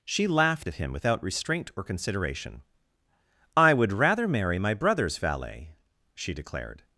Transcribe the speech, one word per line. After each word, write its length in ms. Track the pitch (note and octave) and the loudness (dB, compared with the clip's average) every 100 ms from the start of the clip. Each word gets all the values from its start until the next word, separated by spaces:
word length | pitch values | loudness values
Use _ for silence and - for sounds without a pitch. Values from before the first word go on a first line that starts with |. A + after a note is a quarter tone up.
She 220 | - - G#3 | -4 0 2
laughed 420 | D#3 D#3+ D#3+ - | 4 4 2 -6
at 80 | |
him 180 | - C#2 | -4 -6
without 300 | C#2 A#2+ A#2 | -2 0 0
restraint 480 | F#2 - - E3+ - | -2 -6 -4 -4 -4
or 80 | - | -10
consideration. 800 | - F#2 - G2 D#2+ C#2 - A1+ - _ _ _ _ _ _ _ _ | -6 -6 -4 -2 -2 -4 -10 -14 -20 _ _ _ _ _ _ _ _
"I 180 | D#3 D#3+ | 6 6
would 200 | C3+ A2+ | 6 4
rather 340 | G2 D3+ A3 A3+ | 4 2 2 0
marry 320 | B2 F#2 F2 | 0 2 2
my 140 | G#2 | 0
brother's 440 | G#2+ F3+ G3 F2+ - | 0 0 2 0 0
valet!" 580 | E2 C#2 A#1+ A1+ D#2+ - _ _ _ | -2 -2 -6 -12 -18 -20 _ _ _
she 180 | - - | -12 -8
declared. 500 | E2+ C#2+ C2+ A1+ - _ | -8 -8 -10 -10 -14 _